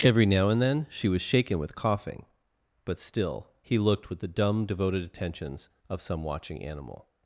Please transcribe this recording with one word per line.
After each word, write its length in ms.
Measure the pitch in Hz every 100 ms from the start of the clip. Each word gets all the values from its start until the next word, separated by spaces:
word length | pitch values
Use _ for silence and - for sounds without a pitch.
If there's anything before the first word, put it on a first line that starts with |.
Every 220 | 127 113
now 240 | 104 95 98
and 100 | 113
then 280 | 127 147 151
she 180 | - 101
was 140 | 90
shaken 380 | - 127 123 87
with 160 | 76
coughing, 500 | - - 104 - - - _ _ _ _ _
but 140 | - 85
still 520 | - 117 90 - - _
he 160 | _ 117
looked 320 | 104 101 -
with 80 | 87
the 100 | 92
dumb 380 | 85 104 107
devoted 380 | 104 92 95 95
attentions 680 | 85 - 90 82 78 67 - _ _
of 120 | 95
some 220 | - 85
watching 400 | 78 76 - 78
animal. 440 | 69 76 64 50 - _